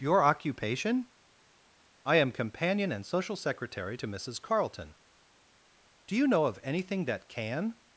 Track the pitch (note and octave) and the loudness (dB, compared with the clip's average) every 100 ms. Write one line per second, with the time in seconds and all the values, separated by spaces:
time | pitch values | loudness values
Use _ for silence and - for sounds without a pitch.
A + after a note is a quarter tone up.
0 | C3+ F#3 D3 D#3 D#3 B2+ G#2+ B2+ G#3+ B3+ | 4 6 6 4 -2 -2 -2 -2 0 0
1 | A#3+ _ _ _ _ _ _ _ _ _ | -2 _ _ _ _ _ _ _ _ _
2 | C3+ D#3+ C3+ A2 A2+ - E3+ G3+ G3 G#2 | 4 4 4 0 -4 -2 0 0 0 -2
3 | G2+ F3+ F3+ G3 D3+ C3 B2 - F#2 A#2+ | -2 -2 -2 -4 -4 -4 -6 -6 -6 -6
4 | A2+ G2+ - A#2 - A3 C#3+ - D#2 - | -6 -6 -8 -10 -2 0 0 -6 -14 -16
5 | _ _ _ _ _ _ _ _ _ _ | _ _ _ _ _ _ _ _ _ _
6 | - G#3+ C#4+ F#3 C#3+ G#2 C3 E3 F#3 G3 | -4 0 4 4 4 0 -4 -4 -2 -4
7 | C3+ G#2+ - - A2 C3+ A3 A3+ _ | -2 -4 -6 -6 -4 -2 -4 -6 _